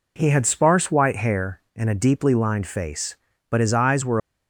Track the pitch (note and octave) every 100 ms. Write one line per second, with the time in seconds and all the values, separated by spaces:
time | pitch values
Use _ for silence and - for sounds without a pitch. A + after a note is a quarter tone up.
0 | _ - D#3 C#3+ A#2+ - D#3 F3+ - D3
1 | C3+ G2+ A2+ G2+ F#2+ F#2 _ - A2 G2+
2 | B2 C3+ C#3+ A#2+ A2 G#2 F#2+ G#2 E2 D2
3 | - - _ _ _ A2+ A2+ A#2 B2+ C#3
4 | B2+ A2+ _ _